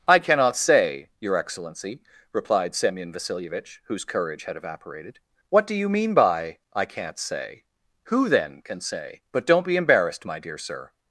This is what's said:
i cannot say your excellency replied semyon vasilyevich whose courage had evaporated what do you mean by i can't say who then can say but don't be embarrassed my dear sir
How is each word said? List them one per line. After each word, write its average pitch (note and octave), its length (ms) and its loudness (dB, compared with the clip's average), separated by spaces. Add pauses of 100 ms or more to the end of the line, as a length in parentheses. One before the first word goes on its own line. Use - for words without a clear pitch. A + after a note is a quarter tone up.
i F3+ 120 8
cannot C#3 360 4
say E2 540 4 (100)
your G2 180 0
excellency E2+ 640 -8 (320)
replied F#2+ 420 0
semyon F#2 380 -2
vasilyevich F2+ 720 -8
whose G2+ 180 -8
courage E2 420 -6
had D#2+ 120 -8
evaporated D#2+ 640 -14 (300)
what G#3 180 4
do G#3+ 80 -6
you G3+ 140 -2
mean G#3+ 240 -2
by E2 440 2 (160)
i G2 120 -2
can't E2+ 340 -12
say - 460 -10 (400)
who B3 240 0
then D2+ 320 0
can F#2 200 -12
say - 400 -10 (100)
but - 140 -2
don't F3 200 6
be F3+ 120 0
embarrassed A#2+ 480 2
my D#2+ 140 -8
dear D#2 180 -10
sir C2 340 -12 (180)